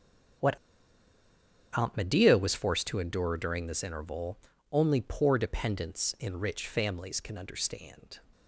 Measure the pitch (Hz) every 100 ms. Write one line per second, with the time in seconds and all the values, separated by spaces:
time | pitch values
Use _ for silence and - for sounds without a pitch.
0 | _ _ _ _ 139 - _ _ _ _
1 | _ _ _ _ _ _ _ - 117 -
2 | 92 151 226 110 92 - 101 85 - 107
3 | 87 92 87 85 90 87 82 80 92 80
4 | 78 78 87 95 - _ _ 147 160 139
5 | - - 147 131 107 - 117 98 85 -
6 | - - 104 90 101 - - - 104 90
7 | 95 - - 101 92 - - - 80 -
8 | - - _ _